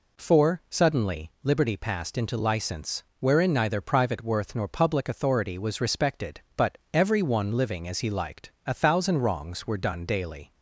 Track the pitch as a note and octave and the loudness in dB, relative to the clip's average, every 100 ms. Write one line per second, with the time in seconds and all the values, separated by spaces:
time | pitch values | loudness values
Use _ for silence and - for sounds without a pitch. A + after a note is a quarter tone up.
0 | _ _ - E3 D3+ F3 _ - E3+ D3+ | _ _ 4 6 6 0 _ 2 4 4
1 | G2+ D#2+ D#2 _ C3+ C#3+ A#2+ G2+ A2+ F#2 | 0 -4 -8 _ -2 2 0 0 -4 -4
2 | E2 - A2 A#2 A2 A2 - D#2+ - - | -4 -4 -4 -2 0 -2 -4 -8 -8 -10
3 | _ _ C3 D3+ F#3 C#3 A2 G#2 - C3+ | _ _ 2 4 4 2 0 -2 0 2
4 | B2+ A2 A2+ A2 G2 A#2+ G#2 - E3 D3+ | 2 -2 -2 -2 -2 -4 -6 0 2 2
5 | C3+ - C#3 B2+ F#2+ F2+ G#2+ - A#2+ - | -2 -2 0 0 -2 -4 -4 -2 -2 0
6 | C#3+ - F2 - _ - A2+ - _ D#3 | -2 -2 -10 -10 _ -2 -2 -2 _ 0
7 | G3 G#3+ E3 A2+ G2+ A#2 B2 F2+ E2+ F#2 | 2 2 2 0 0 0 -2 -2 -6 -4
8 | A2+ G2 D#2 - - _ - B2+ D#3 F3 | -2 -2 -4 -8 -20 _ -8 2 2 2
9 | F#3 D#3+ A#2+ E2+ D2 F2+ - G#2 F#2 F2 | 2 2 2 0 -6 -8 -6 -2 -2 -4
10 | E2+ G#2 F2 D2+ D2 _ | -2 -2 -2 -8 -16 _